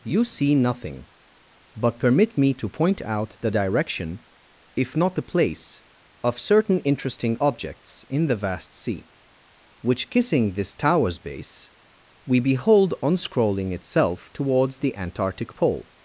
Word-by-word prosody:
You 220 +5 +1
see 145 -12 +4
nothing; 125 - -2 0.7
but 120 +1 -1
permit 190 - +3
me 135 -1 +4
to 130 - -6
point 180 +5 0
out 110 0 -5
the 115 - -1
direction, 95 -4 -2 0.5
if 130 +2 -2
not 180 +3 +1
the - - -3
place, 170 - -1 0.4
of 120 0 0
certain 205 - +4
interesting 130 -5 -1
objects 145 -4 -3
in 150 +5 0
the 125 -5 +1
vast 95 -4 -6
sea, - - -3 0.7
which, 125 +2 -1
kissing 150 - +3
this 100 0 -1
tower's 85 -2 +2
base, - - -4 0.6
we 125 -1 +3
behold 180 - +4
unscrolling 105 - +2
itself 90 0 0
towards 130 -1 0
the 135 -4 -2
Antarctic 95 0 -5
Pole. - - -1
125 Hz, 135 wpm, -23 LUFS, 105-145 Hz, 0.7 s, see